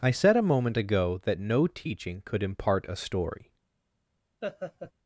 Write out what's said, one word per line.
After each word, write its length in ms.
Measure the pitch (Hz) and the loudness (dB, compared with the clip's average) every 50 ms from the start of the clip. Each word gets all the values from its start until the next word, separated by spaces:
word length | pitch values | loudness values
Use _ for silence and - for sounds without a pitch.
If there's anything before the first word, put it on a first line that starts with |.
| 131 | 2
I 60 | 127 | 0
said 260 | 123 - - 196 220 | 0 4 4 6 6
a 60 | 240 | 6
moment 360 | 214 185 143 131 123 120 113 | 4 4 2 2 2 0 0
ago 420 | 123 104 101 107 95 90 87 90 92 - | -2 0 2 2 2 2 2 0 -2 -2
that 140 | 110 98 82 | -2 -2 -2
no 280 | 101 104 113 135 160 | -2 0 2 2 2
teaching 560 | 175 _ - - 170 104 - - 90 87 95 - | 2 _ -6 -8 -8 -8 -8 -8 -10 -10 -10 -8
could 160 | - - 101 | -6 -4 -2
impart 480 | 101 95 98 - - 107 98 95 - - | -2 -4 -4 -2 0 0 0 0 0 -6
a 60 | 101 | -10
story. 560 | - - - - 92 87 - - - - _ _ _ _ _ _ _ _ _ _ _ _ _ _ _ _ _ _ _ 220 196 - _ 190 170 _ _ 170 165 _ _ _ | -10 -8 -4 -2 -2 -2 -2 -6 -12 -16 _ _ _ _ _ _ _ _ _ _ _ _ _ _ _ _ _ _ _ -10 -10 -8 _ -12 -12 _ _ -20 -20 _ _ _